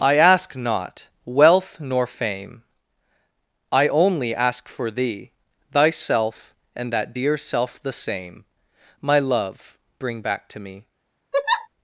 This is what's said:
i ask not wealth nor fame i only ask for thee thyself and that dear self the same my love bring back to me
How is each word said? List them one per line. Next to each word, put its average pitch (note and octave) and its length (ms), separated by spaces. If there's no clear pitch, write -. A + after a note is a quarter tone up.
i C#3 120
ask F3 400
not A#2 540
wealth D#3 540
nor B2+ 280
fame G2 560
i C#3 160
only D3 460
ask B2 340
for A#2+ 220
thee G#2+ 400
thyself C3+ 840
and B2 160
that A2+ 240
dear C3+ 240
self - 460
the C3+ 100
same F#2 520
my C#3+ 180
love A#2 580
bring A#2 240
back G#2 300
to A2 100
me G2 260